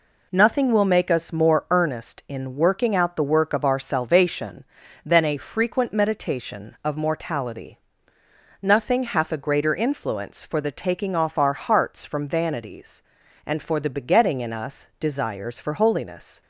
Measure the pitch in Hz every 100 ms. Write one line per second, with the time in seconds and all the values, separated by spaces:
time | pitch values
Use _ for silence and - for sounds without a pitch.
0 | _ _ _ 180 220 - 262 220 196 180
1 | 175 170 - 160 160 156 - 180 170 120
2 | - - - 139 131 131 170 190 233 196
3 | 175 170 143 156 156 139 139 135 - 135
4 | 123 180 180 - 107 95 - _ - -
5 | 151 170 156 147 - 220 226 - 240 214
6 | 208 214 - 131 - 107 107 - 151 147
7 | 156 156 - 156 123 110 73 - _ _
8 | _ _ _ _ _ _ 190 214 - 247
9 | 240 175 160 156 147 147 151 156 240 285
10 | 139 107 101 - - 156 143 - 185 180
11 | 196 175 160 - 139 143 - 208 131 -
12 | - 147 147 165 165 135 107 90 - -
13 | _ _ _ _ - 151 - 156 143 135
14 | 123 196 220 135 117 113 120 - - _
15 | 156 135 113 101 104 - - 151 226 185
16 | 95 85 - -